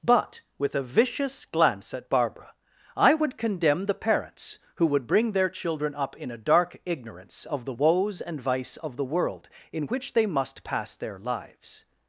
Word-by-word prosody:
But," 245 0 +3 0.2
with 140 0 -1
a 140 - 0
vicious 250 - +1
glance - - +3
at - - -8
Barbara, - - 0 0.4
"I - - +8
would 310 -4 -1
condemn 180 -6 +1
the 200 - +1
parents 220 +2 0 0.2
who 170 - +4
would 145 -4 0
bring 220 - +2
their 190 -1 +3
children 160 -5 -3
up 140 -1 -4
in 125 - -8
a 115 - -10
dark 175 +10 +3
ignorance 115 - -2
of 140 -5 -5
the 135 - -5
woes 175 - +2
and 160 -4 -6
vice 130 0 +1
of 150 -7 -8
the 140 - -2
world 160 +7 -2 0.2
in 155 -2 -3
which 260 +3 0
they 225 -1 +4
must 135 -8 -1
pass 110 0 -1
their 100 -3 -8
lives. 120 +1 -5
155 Hz, 185 wpm, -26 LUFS, 130-200 Hz, 0.4 s, I